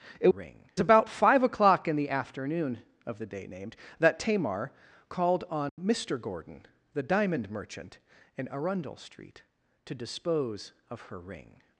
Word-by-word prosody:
It -, -, +6 dB
ring -, -, -1 dB
about 220 Hz, 0 st, +7 dB
five 270 Hz, -1 st, +5 dB
o'clock 195 Hz, -6 st, +5 dB
in 160 Hz, -, +1 dB
the 145 Hz, -1 st, -2 dB
afternoon 135 Hz, -1 st, -4 dB, 0.3 s
of 120 Hz, -3 st, -9 dB
the 110 Hz, -, -9 dB
day 100 Hz, -3 st, -12 dB
named, 95 Hz, +5 st, -13 dB, 0.2 s
that 160 Hz, 0 st, +5 dB
Tamar 215 Hz, -2 st, -2 dB, 0.4 s
called 180 Hz, 0 st, 0 dB
on 155 Hz, +3 st, -6 dB
Mister 230 Hz, +1 st, -1 dB
Gordon, -, -, -11 dB, 0.3 s
the 145 Hz, -2 st, -3 dB
diamond 185 Hz, -, 0 dB
merchant 105 Hz, -3 st, -12 dB, 0.4 s
in 135 Hz, -1 st, -8 dB
Arundel 170 Hz, +7 st, -5 dB
Street, -, -, -19 dB, 0.4 s
to 150 Hz, -, -9 dB
dispose 120 Hz, -, -5 dB, 0.2 s
of -, -, -12 dB
her -, -, -14 dB
ring. -, -, -17 dB
155 Hz, 150 wpm, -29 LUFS, 125-185 Hz, 0.4 s, about